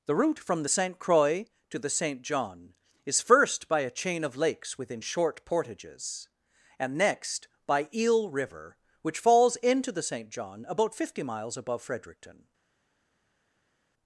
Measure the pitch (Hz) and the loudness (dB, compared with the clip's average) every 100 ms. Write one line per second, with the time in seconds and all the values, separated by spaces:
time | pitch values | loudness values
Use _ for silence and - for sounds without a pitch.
0 | - 151 311 - - 170 143 - 185 175 | 0 2 2 0 -2 -2 0 0 -2 -4
1 | - 165 147 175 226 _ _ 151 139 - | 4 6 6 0 -6 _ _ -6 -4 -2
2 | 160 131 127 147 107 87 87 _ _ _ | -4 -6 -4 -2 -2 -8 -20 _ _ _
3 | - 131 - 262 262 - - 156 127 - | -2 -2 6 6 6 0 -2 -2 -2 -4
4 | 185 170 151 123 160 110 - - 123 117 | -4 -2 -4 0 0 0 -12 -12 -10 -10
5 | - - 160 - - 170 127 95 85 65 | -6 0 -2 -2 -4 -4 -4 -12 -16 -14
6 | - - - _ _ _ _ _ 131 143 | -12 -12 -16 _ _ _ _ _ -4 2
7 | 196 139 - - - _ - 143 151 226 | 2 2 -8 -10 -12 _ 0 0 0 -2
8 | 226 226 208 139 131 80 80 _ _ _ | 2 2 2 -4 -4 -8 -18 _ _ _
9 | 160 - 226 233 240 - 247 262 262 170 | -6 0 6 8 6 4 2 2 0 -4
10 | - 127 110 - 101 101 117 180 220 - | -4 -8 -8 -10 -10 -10 -6 0 0 0
11 | 320 - 139 110 113 131 123 120 - 120 | -6 -4 -6 -6 -6 -8 -6 -6 -4 -8
12 | 85 80 92 80 _ _ _ _ _ _ | -8 -20 -20 -20 _ _ _ _ _ _
13 | _ _ _ _ _ _ _ _ _ _ | _ _ _ _ _ _ _ _ _ _